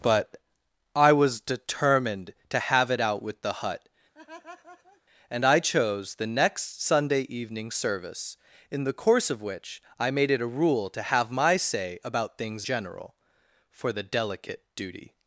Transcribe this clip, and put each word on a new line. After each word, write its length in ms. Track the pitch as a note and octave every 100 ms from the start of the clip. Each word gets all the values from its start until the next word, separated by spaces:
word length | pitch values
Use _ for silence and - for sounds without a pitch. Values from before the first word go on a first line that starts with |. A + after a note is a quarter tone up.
But 360 | A#2+ A2 - - _ _ _ _ _
I 180 | D3 D3
was 280 | D3+ C#3+ A#2
determined 920 | - B2+ - - C#3+ C3+ A#2+ G2 F2+ _ _
to 100 | B2+
have 320 | - C3 B2
it 80 | A#2+
out 220 | A2+ G#2
with 200 | G#2+ -
the 200 | G#2 -
hut; 260 | G#2 F2+ _ _ _ - D#4 E4 E4 F4 E4 F4+ _ _ _ _ _
and 160 | A#2+
I 160 | C3 D#3
chose 540 | - D#3+ A2+ G2+ F#2+ -
the 120 | A2
next 560 | A#2 F3+ - - -
Sunday 380 | - D3+ D3 C#3 C3
evening 420 | A#2+ A2+ A2 A2+
service, 640 | - A#2 G2 F2 - - - _ - _
in 140 | C#3+
the 80 | C3+
course 380 | - A3 A#3+ -
of 120 | A2+
which 400 | G#2 F#2 - - _ _
I 140 | A#2+
made 180 | C#3 C#3
it 120 | C3
a 140 | A#2+
rule 340 | B2+ E3 B2+ F#2+
to 120 | -
have 300 | G2+ B2+ A2+
my 240 | B2+ D#3
say 440 | F3+ - A2 F2+ F2+
about 340 | A#2+ A#2 A2+ -
things 280 | A2+ G#2+
general, 520 | G2+ A#2+ F#2 F2+ - _ _ _ _ _ _
for 220 | - B2+
the 100 | G#2
delicate 600 | G2 A#2+ A2 F#2+ - - _
duty. 400 | - F#2+ - - _